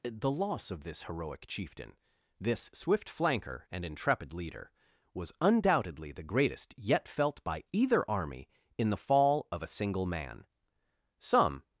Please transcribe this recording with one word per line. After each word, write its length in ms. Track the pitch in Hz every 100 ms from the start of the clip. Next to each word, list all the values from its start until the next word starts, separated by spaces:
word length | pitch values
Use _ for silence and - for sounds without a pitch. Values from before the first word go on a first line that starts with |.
The 280 | 123 113 135
loss 400 | 143 202 143 -
of 100 | 85
this 220 | 80 78
heroic 420 | - 82 80 69 -
chieftain, 480 | - 87 - 55 - _ _ _ _
this 320 | 104 131 -
swift 340 | - - 208 -
flanker 580 | - 165 123 - 64 _
and 160 | 90
intrepid 480 | 87 76 - 135 71
leader, 380 | 85 82 - - _ _ _ _
was 180 | - 85 -
undoubtedly 720 | 180 226 190 156 92 73 78
the 120 | 69
greatest 500 | 78 110 139 - -
yet 320 | - 101 - -
felt 360 | - 147 -
by 220 | - 80 -
either 380 | 196 262 220 -
army 400 | 101 78 64 - _ _ -
in 100 | 110
the 80 | 101
fall 500 | - 139 143 147 -
of 100 | 87
a 60 | 80
single 400 | - 101 95 92
man. 400 | 85 69 55 - _ _ _ _ _ _ _
Some 440 | - 247 107 67 _ _